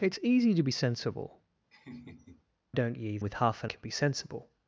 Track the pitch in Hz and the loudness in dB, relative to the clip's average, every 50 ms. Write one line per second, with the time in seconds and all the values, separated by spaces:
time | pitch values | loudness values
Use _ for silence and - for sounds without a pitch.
0 | 196 190 - - - 233 247 254 240 226 196 165 151 135 123 - 139 123 117 - | 0 0 -2 0 2 4 4 6 6 6 4 4 4 2 2 2 0 0 0 0
1 | - 120 104 - 107 - - _ _ _ _ _ _ _ _ - _ 131 120 - | -2 -4 -4 -4 -8 -10 -12 _ _ _ _ _ _ _ _ -20 _ -16 -16 -16
2 | - - - - _ - - _ _ _ _ _ _ _ - 139 120 117 123 131 | -16 -18 -20 -20 _ -20 -20 _ _ _ _ _ _ _ 0 0 0 0 -2 -4
3 | 113 107 104 104 104 101 - - 123 117 110 - - 110 - - - 117 - - | -6 -6 -4 -4 -4 -4 0 2 2 2 2 0 -6 -8 -8 -8 -10 -10 -2 0
4 | 143 143 135 - - - - 113 - _ _ _ _ | 0 2 0 -2 -8 -10 -12 -12 -12 _ _ _ _